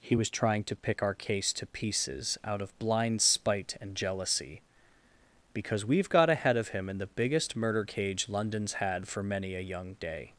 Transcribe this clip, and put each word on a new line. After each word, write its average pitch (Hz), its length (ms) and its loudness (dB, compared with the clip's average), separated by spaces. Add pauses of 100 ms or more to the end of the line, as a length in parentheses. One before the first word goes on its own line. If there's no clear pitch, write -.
He - 140 2
was 113 160 2
trying 107 340 2
to - 120 -4
pick - 260 -2
our 101 120 2
case - 380 -2
to - 140 -6
pieces - 760 -4
out 104 180 -2
of - 160 -8
blind 113 440 2
spite - 580 2
and 98 140 -10
jealousy, 92 680 -2 (920)
because 107 320 -2
we've 170 240 2
got 165 200 8
ahead 135 260 4
of 113 140 0
him 95 180 -4
in 95 100 -4
the 98 180 -4
biggest 143 400 0
murder 110 280 2
cage 98 440 -2
London's 104 460 -2
had 95 340 -2
for - 140 -4
many 98 340 -2
a 92 40 -4
young 92 400 -8
day. 80 280 -6 (100)